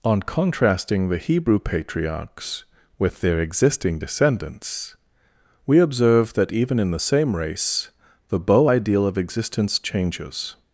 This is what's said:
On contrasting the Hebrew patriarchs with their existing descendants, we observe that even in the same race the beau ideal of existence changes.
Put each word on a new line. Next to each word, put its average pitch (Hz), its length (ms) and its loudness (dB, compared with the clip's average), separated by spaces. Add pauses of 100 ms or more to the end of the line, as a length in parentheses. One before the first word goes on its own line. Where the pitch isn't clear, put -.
On 107 200 2
contrasting 104 840 0
the 87 100 0
Hebrew 156 400 2
patriarchs - 1040 -6 (320)
with - 240 -2
their 85 180 2
existing 82 600 0
descendants, 95 960 -4 (720)
we 143 120 4
observe 120 560 4
that 92 200 0
even 123 260 0
in 92 120 0
the 82 100 -4
same 143 360 0
race - 540 -6 (400)
the 98 100 0
beau 107 300 4
ideal 104 400 2
of 95 100 -2
existence 104 640 -4
changes. - 760 -6 (160)